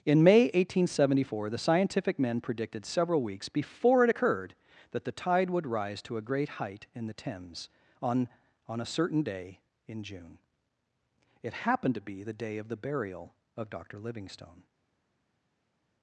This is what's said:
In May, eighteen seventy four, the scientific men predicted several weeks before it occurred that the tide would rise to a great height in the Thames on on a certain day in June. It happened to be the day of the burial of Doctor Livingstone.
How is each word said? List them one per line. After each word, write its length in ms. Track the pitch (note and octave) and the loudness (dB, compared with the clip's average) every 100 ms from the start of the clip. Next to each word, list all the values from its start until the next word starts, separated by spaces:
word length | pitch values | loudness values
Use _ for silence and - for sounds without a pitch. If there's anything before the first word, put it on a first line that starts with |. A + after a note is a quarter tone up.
In 200 | D3 D3+ | 6 8
May, 260 | E3+ A3 B3 | 10 10 8
eighteen 340 | F3+ F#3 F#3+ F3+ | 2 2 2 2
seventy 380 | - C#3 C#3 | 4 4 4
four, 260 | B2+ G#2+ G#2 | 0 -4 -4
the 80 | A2+ | -2
scientific 600 | - E3 F#3+ G3+ F#3+ D#3+ | 2 4 4 0 -2 0
men 200 | B2 A#2 | 0 0
predicted 460 | - A2+ A2 A2 | -4 -4 -4 -6
several 360 | - - E3+ E3 | -4 -2 2 0
weeks 280 | A2+ G2 - | -2 -8 -6
before 560 | D3+ C#3 - A#3+ B3+ | -6 -6 2 4 6
it 40 | A#3+ | 4
occurred 480 | - B3 G2+ F#2 - _ - _ | 4 0 0 -4 -16 _ -20 _
that 140 | A#2+ | -6
the 60 | - | -6
tide 380 | - F3+ F3+ F#3 | -6 2 2 2
would 180 | F3+ D3+ | -2 -2
rise 360 | A2+ G2+ G2+ | -2 -4 -8
to 160 | - A2+ | -6 -8
a 20 | |
great 300 | G#2+ C3+ D3 | -4 -2 -2
height 360 | - A2 G2+ - | -4 -8 -8 -16
in 120 | A#2+ A2+ | -10 -10
the 80 | |
Thames 540 | - - F#2+ F2+ E2+ - _ _ _ | -8 -10 -10 -12 -14 -16 _ _ _
on 260 | C3 B2 B2 _ _ _ - | -2 0 -2 _ _ _ -10
on 100 | A#2 | -8
a 60 | |
certain 380 | A#2 - E3 D3+ | -4 -2 0 0
day 380 | C#3 F#2+ F2+ F#2+ _ _ - | -2 -6 -10 -16 _ _ -12
in 160 | A2 | -10
June. 360 | G2 F#2+ E2 - _ _ _ _ _ _ _ _ _ _ | -10 -12 -16 -20 _ _ _ _ _ _ _ _ _ _
It 120 | A#2 | -10
happened 420 | - A3+ B3+ C3+ | -4 0 2 0
to 60 | A2+ | -2
be 220 | G2+ F#2+ | -6 -10
the 100 | G#2 | -10
day 260 | A2 A2+ G#2+ | -8 -8 -8
of 100 | A2 | -8
the 80 | A2+ | -8
burial 580 | C3+ D3 G2+ F2 - _ _ - | -6 -4 -6 -8 -16 _ _ -12
of 140 | G#2+ | -10
Doctor 280 | F#2 - G#2 | -10 -12 -12
Livingstone. 680 | A2+ A#2 F#2+ - F2 E2+ _ _ _ _ _ _ _ _ _ _ _ _ _ _ | -10 -10 -14 -16 -18 -20 _ _ _ _ _ _ _ _ _ _ _ _ _ _